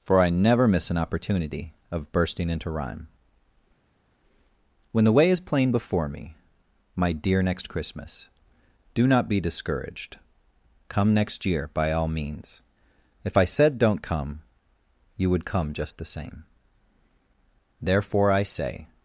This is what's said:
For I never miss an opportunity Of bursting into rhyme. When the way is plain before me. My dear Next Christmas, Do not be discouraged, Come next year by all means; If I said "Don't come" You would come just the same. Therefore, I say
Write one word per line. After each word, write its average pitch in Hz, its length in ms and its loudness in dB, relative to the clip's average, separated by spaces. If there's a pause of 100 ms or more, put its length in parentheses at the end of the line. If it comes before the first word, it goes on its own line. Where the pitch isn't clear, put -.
For 95 160 4
I 90 100 6
never 113 380 4
miss 90 220 2
an 85 80 0
opportunity 82 760 -4 (180)
Of 80 200 -6
bursting 85 380 0
into 82 200 -4
rhyme. 71 380 -8 (1800)
When 113 140 4
the 110 80 6
way 151 160 6
is 180 100 2
plain 135 320 0
before 92 380 0
me. 73 260 -12 (600)
My 87 180 0
dear 92 280 0
Next 92 280 -2
Christmas, - 600 -10 (640)
Do 120 120 2
not 123 220 2
be 101 100 0
discouraged, - 760 -6 (720)
Come 104 240 2
next 107 320 0
year 78 280 -2
by 78 200 0
all 80 160 0
means; 76 540 -8 (600)
If 98 140 0
I 95 80 6
said 147 340 2
"Don't 110 240 2
come" 73 380 -6 (760)
You 92 140 0
would 90 160 0
come 78 280 -2
just 76 260 -8
the 82 60 -10
same. - 380 -8 (1400)
Therefore, 101 500 2
I 98 140 2
say 71 480 -6 (140)